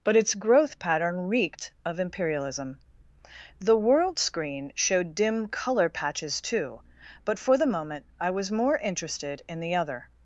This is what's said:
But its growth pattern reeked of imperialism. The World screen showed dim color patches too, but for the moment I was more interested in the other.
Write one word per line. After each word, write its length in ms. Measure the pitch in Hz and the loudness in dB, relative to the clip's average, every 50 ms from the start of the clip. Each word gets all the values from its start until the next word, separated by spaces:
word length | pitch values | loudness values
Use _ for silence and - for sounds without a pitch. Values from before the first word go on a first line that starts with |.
| _ | _
But 140 | 208 214 | 6 4
its 160 | 226 214 - 233 | 6 4 4 -2
growth 460 | 202 196 214 240 285 311 269 - _ | -2 4 6 6 6 6 4 -2 _
pattern 480 | - 175 160 156 170 170 175 180 180 | -2 0 0 2 2 0 -2 -2 -2
reeked 460 | 185 220 254 196 160 - - - - _ _ _ | 0 2 0 0 0 -4 -12 -16 -16 _ _ _
of 140 | 170 165 175 | -6 -4 -4
imperialism. 800 | 185 180 - - 180 160 156 143 139 139 131 135 135 131 135 - _ _ - - - - _ - - - - - - - - - | -4 -4 -4 -4 -2 0 0 -2 -2 -4 -6 -6 -8 -8 -10 -14 _ _ -20 -20 -20 -20 _ -20 -20 -20 -20 -20 -20 -20 -16 -4
The 180 | 190 208 226 | 4 4 4
World 400 | 220 208 233 262 311 349 381 349 | 6 6 4 4 6 4 2 0
screen 560 | - - - - 170 156 147 139 139 139 143 - | -2 -4 -2 -2 -4 -4 -4 -4 -6 -8 -8 -4
showed 400 | - - - 190 180 180 165 156 | -2 0 2 2 2 0 -2 -2
dim 340 | 196 208 220 220 226 220 | 0 0 0 0 -2 -4
color 420 | 214 - - - 254 262 226 175 165 | -4 -6 -6 -2 0 2 2 2 2
patches 520 | - - 160 147 147 - 160 147 - - | 0 -2 -4 -4 -4 -4 -6 -6 -8 -6
too, 400 | - - 233 208 151 127 113 113 - - - - - - - - _ | -4 -2 -2 -2 -2 -4 -8 -14 -18 -20 -20 -20 -20 -20 -20 -6 _
but 140 | - 214 | -4 -4
for 180 | - - 262 262 | 0 4 4 4
the 140 | 269 320 269 | 4 4 0
moment 380 | 196 165 151 151 151 147 - - - - | 0 -2 -4 -6 -8 -10 -10 -16 -10 -4
I 120 | 170 180 | -2 -2
was 200 | 185 196 196 190 | -2 -2 -4 -2
more 280 | 214 220 240 277 311 - | -2 0 2 0 0 0
interested 640 | - 208 180 - 170 156 - - - 143 143 143 - | -2 -4 -4 -4 -6 -8 -8 -8 -6 -8 -8 -10 -10
in 120 | - 170 165 | -10 -8 -8
the 160 | 165 170 180 | -4 -2 0
other. 340 | 180 165 147 131 120 - - _ _ _ | 0 0 -2 -6 -10 -10 -16 _ _ _